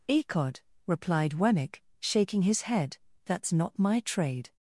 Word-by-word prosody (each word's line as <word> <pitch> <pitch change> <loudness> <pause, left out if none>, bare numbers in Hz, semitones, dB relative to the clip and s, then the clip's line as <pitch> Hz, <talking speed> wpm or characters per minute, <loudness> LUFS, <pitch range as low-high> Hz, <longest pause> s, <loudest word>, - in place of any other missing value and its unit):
"Ecod," 180 - 0 0.3
replied 160 -3 0
Wemmick, 180 - +1 0.2
shaking 210 -2 +2
his 210 +4 +3
head, 210 - -2 0.3
"that's 180 -1 -2
not 170 +4 0
my 200 +3 +3
trade." 140 - -2
185 Hz, 130 wpm, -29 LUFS, 155-215 Hz, 0.3 s, his